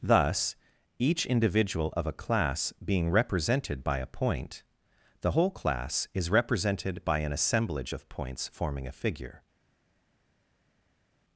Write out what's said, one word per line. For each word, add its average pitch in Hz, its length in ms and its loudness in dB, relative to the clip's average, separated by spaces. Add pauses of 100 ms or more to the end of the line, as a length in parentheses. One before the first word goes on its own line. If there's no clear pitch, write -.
Thus, 92 540 4 (420)
each 147 280 2
individual 101 680 2
of 78 120 0
a 76 60 -2
class 85 600 -2 (100)
being 87 260 2
represented 98 760 0
by 69 160 0
a 65 80 -4
point, 71 560 -4 (580)
the 87 100 2
whole 170 220 2
class - 640 -4
is 87 180 -2
represented 98 760 0
by 78 160 2
an 76 120 -2
assemblage 78 600 -2
of - 160 -10
points 65 400 -8
forming 69 380 -4
a 65 60 -8
figure. - 500 -6 (1900)